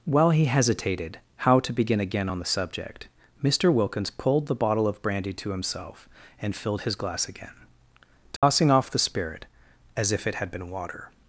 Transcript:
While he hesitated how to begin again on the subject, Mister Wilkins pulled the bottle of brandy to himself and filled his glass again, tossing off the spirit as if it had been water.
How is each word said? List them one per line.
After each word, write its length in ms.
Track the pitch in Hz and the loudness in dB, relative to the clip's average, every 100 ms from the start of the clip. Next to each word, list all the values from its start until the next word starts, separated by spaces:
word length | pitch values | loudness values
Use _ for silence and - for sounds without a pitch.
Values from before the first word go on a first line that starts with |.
While 260 | - 143 165 | 2 4 6
he 140 | 156 | 6
hesitated 720 | 147 139 120 110 104 90 82 - _ - | 4 4 2 2 -2 -4 -6 -10 _ -2
how 200 | 127 131 | 4 4
to 140 | 131 | 4
begin 260 | 123 113 107 | -2 0 0
again 300 | 95 104 | 0 -2
on 160 | 98 92 | -2 -4
the 40 | |
subject, 640 | 87 - 90 - 90 - - _ _ _ | -4 -4 -4 -6 -12 -14 -20 _ _ _
Mister 300 | 135 - 180 | 0 4 4
Wilkins 400 | 127 101 107 98 | 4 2 -2 -6
pulled 360 | - 131 147 147 | -2 2 2 0
the 80 | |
bottle 340 | 127 110 107 110 | 0 2 2 0
of 120 | - | 0
brandy 320 | 107 98 98 | -2 -2 -4
to 160 | 90 104 | -6 -6
himself 580 | 95 90 92 82 - - - - - | -6 -6 -8 -12 -16 -20 -20 -20 -8
and 120 | 107 | -6
filled 280 | - 110 104 | -4 -4 -2
his 160 | 120 101 | -4 -4
glass 320 | 98 85 - | -6 -4 -8
again, 260 | - - - - _ _ _ _ _ _ | -8 -18 -18 -20 _ _ _ _ _ _
tossing 400 | - 143 - 156 | 0 2 4 6
off 180 | 131 - | 6 4
the 80 | - | -2
spirit 460 | - 104 82 80 - _ _ _ _ | -2 -4 -6 -8 -18 _ _ _ _
as 160 | - 104 | -4 -2
if 160 | 104 110 | 0 -2
it 80 | - | -4
had 140 | 95 | -6
been 180 | 90 90 | -8 -8
water. 420 | 92 87 - - _ | -8 -10 -12 -18 _